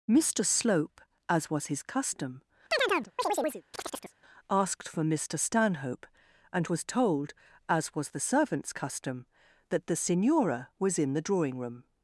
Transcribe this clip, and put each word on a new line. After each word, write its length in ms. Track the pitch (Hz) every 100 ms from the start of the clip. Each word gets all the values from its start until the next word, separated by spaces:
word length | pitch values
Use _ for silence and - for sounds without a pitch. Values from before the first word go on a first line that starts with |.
| -
Mister 360 | 247 - -
Slope, 560 | 196 - 233 180 156 - - _ -
as 220 | 170 -
was 160 | 151 -
his 160 | 143
custom, 580 | - 180 - - 135 131 _ _ _ 587 453 381 202 - - 403 302 190 _ - - - - _ - - -
asked 380 | 196 190 - -
for 160 | 175
Mister 340 | 156 156 - 160
Stanhope, 680 | - 226 220 160 131 131 - _ _ _ _
and 140 | 180
was 180 | 160 170
told, 500 | - 240 220 147 147 - - - -
as 260 | 170 -
was 160 | 156 147
the 100 | 147
servant's 520 | - 262 311 147 -
custom, 540 | - 139 - - 127 123 _ _ _ _
that 180 | 170 -
the 100 | 170
signora 760 | - 180 226 330 196 120 - _
was 200 | 190 175
in 140 | 139
the 100 | 143
drawing 360 | 156 190 147 127
room. 260 | 123 120 _ _